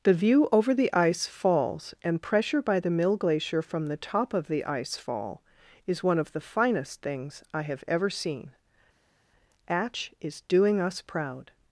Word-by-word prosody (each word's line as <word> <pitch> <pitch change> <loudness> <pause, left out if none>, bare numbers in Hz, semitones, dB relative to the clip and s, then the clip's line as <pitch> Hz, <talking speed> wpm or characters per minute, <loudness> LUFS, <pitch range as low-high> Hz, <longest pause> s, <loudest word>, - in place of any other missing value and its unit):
The 195 - +8
view 235 - +5
over 220 +4 +5
the 260 -2 +2
ice 175 0 +3
falls 175 -4 0
and 165 -1 -2
pressure 225 +8 +1
by 205 -5 +2
the 180 0 -2
Mill 175 +4 +2
Glacier 160 -3 0
from 160 -1 -5
the 150 0 -4
top 215 +8 -2
of 180 -6 -1
the 155 -2 -2
ice - - -4
fall - - -7 0.4
is 180 -2 -3
one 180 -2 +3
of 155 -1 -2
the 155 - -6
finest 215 - -1
things 140 0 -7
I 155 - -2
have 140 -3 -7
ever 170 +4 +1
seen. 155 -6 -6 1.1
Atch 175 +8 -2
is 155 -1 -9
doing 200 +2 +4
us 180 -1 -3
proud." 135 -6 -7
175 Hz, 175 wpm, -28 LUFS, 155-205 Hz, 1.1 s, The